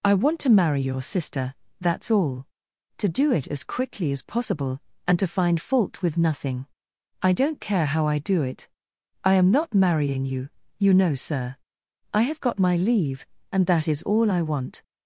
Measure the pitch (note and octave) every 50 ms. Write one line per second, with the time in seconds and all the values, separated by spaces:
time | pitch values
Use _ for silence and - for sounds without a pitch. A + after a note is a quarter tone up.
0 | - G3+ G3+ F#3+ A3 D4 E4 D#4 - C4+ A3 G3 F3 D#3 D3 C#3 C3+ C3 C3 C3
1 | C3 - - F#3 - - - C#3 C3 C3+ - _ - - _ _ F3+ F3 E3+ -
2 | - - A3+ G#3 F3 C#3 B2+ B2+ C3+ _ _ _ _ _ _ _ _ _ _ -
3 | - F#3+ E3+ B3 C#4+ D4+ B3 D#3 C3+ - D3+ D3 - - - - C4 - - -
4 | F3+ C#3+ C#3 C#3+ - - - A#3 A#3+ - F#3 D3 C#3 C3 C3 C#3+ _ _ - _
5 | _ - F#3 E3+ G3+ - - G3 F3 F3 E3+ D#3+ - - C4+ B3+ G3+ - - -
6 | - E3+ D3+ E3+ E3 E3 D3 - - C3+ B2+ B2+ C3 _ _ _ _ _ _ _
7 | _ _ _ _ - F#3 F3+ F3+ C4+ D#4 D#4 - - - G#3 F3+ D#3 C#3 C#3+ D#3+
8 | D#3 D3+ D3+ D3+ D3+ - G3 E3+ C#3 B2+ C3+ - - _ _ _ _ _ _ _
9 | _ _ _ _ - F#3+ F#3+ F#3+ F3+ F3+ G#3 C#4+ E4 - - G3 F#3+ F3+ E3 D3+
10 | D3 C#3 C3+ C3 C3+ C3+ C3 B2+ C3 D3 _ - - - _ _ G3+ G3 F#3+ F#3+
11 | F#3+ E3+ C#3+ C3 - - D#3 C3 B2 B2 C3 _ _ _ _ _ _ _ _ _
12 | _ _ - G#3 A#3 C4+ D#4+ _ - B3+ - - F#3 F3+ F3+ E3+ F3+ A3 B3 A3
13 | D#3+ C3+ C3+ C3 - _ - - _ _ - F#3+ F#3 F3+ F3 D#3+ D#3 D#3+ D3+ D3+
14 | - - G#3 A3 A#3 G#3+ F#3 F3 E3 D#3 D3+ C3+ B2+ C3 - - _ _ _ _
15 | _